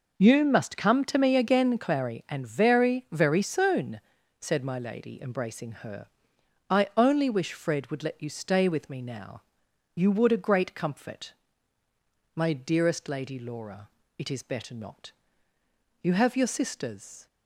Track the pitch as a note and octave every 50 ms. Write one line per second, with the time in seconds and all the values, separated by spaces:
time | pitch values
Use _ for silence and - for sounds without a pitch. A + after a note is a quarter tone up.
0 | _ _ _ _ F#3+ A3 C4+ D4 D4+ C#4+ B3+ F3+ C3+ - - - - G3 A#3+ C4+
1 | C4+ - - C#4 C4+ C4 C4 C4 A#3+ - C4 B3+ C4 B3+ A#3+ A3 - - D#3+ C3+
2 | B2+ A#2+ A2+ A#2 _ - D3+ C#3 B2+ A2+ G#2+ C3+ G#3 A#3+ B3 A#3+ B3 B3 B3+ B3+
3 | _ _ - D3+ E3 D3 D3 F#3+ G3+ - - - F#4+ G4 F4+ A#3+ C3+ B2 A2+ G#2+
4 | _ _ _ _ _ _ _ _ - - E3 C#3+ B2+ C3+ B2+ B2+ A#2+ A#2 A2+ A#2
5 | A#2 A#2 A#2 - - B2+ A#2 C#3 A#2+ A2+ - - B2 A#2 G#2+ - - A#2 G2+ G#2
6 | G#2 _ _ _ _ _ _ _ _ _ _ _ _ _ F#3 G3+ G3+ - _ A3+
7 | A#3+ C4+ C#4+ D4 C#4+ C4 G#3+ G3 D#3+ - - - - - D3+ C#3+ C3+ - D#3 C3+
8 | - D#3 - _ D#3 D3 - - - - F#3+ F#3+ F#3 F#3 E3 C#3+ - - C#3 C3
9 | B2 A#2+ A#2+ G#2 G2 - - A2+ _ _ _ _ _ _ _ _ _ _ _ E3+
10 | F3+ G3+ G3 G3+ A#3+ A#3 A#3 G3 - - G3+ F#3 F#3 - _ - - D3+ C#3 -
11 | - - G#2+ _ - - _ _ _ _ _ _ _ _ _ _ _ _ _ _
12 | _ _ _ _ _ _ _ E3 D#3+ E3 D#3 C3 C3 - E3 E3 E3+ E3+ E3 -
13 | _ - D3 C3+ C3 C3+ C3+ B2+ A#2+ A#2+ A#2+ A#2 A2 G#2 F#2+ F#2+ G#2 _ _ _
14 | _ _ _ - D3 - C#3+ B2 - _ C#3 A2+ - - B2+ A#2 G#2+ F#2+ - _
15 | - - _ _ _ _ _ _ _ _ _ _ _ _ _ _ _ _ _ _
16 | - F3 F3+ F#3+ A#3+ B3 - B3+ C4 A3+ - - C4 - - _ - A#2+ G#2+ F#2+
17 | - - - - - _ _ _ _